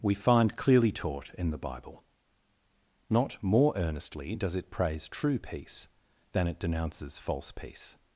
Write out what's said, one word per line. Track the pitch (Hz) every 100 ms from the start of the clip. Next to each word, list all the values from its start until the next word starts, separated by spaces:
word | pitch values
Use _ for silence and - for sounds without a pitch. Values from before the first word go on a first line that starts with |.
We | 107
find | 101 - 120 110 -
clearly | - 127 117
taught | - 82 69 -
in | - 87
the | 78
Bible. | 69 65 - - _ _ _ _ _ _ _ _ _ _ _
Not | 110 139 -
more | 95 110 147
earnestly | - 82 78 - 76 71
does | 107 92
it | 90 -
praise | - 85 80 -
true | - 147 131
peace | - 76 - - - _ _ _ _
than | 98 87
it | 82
denounces | 85 80 82 - 71 -
false | - 69 -
peace. | - - - - - _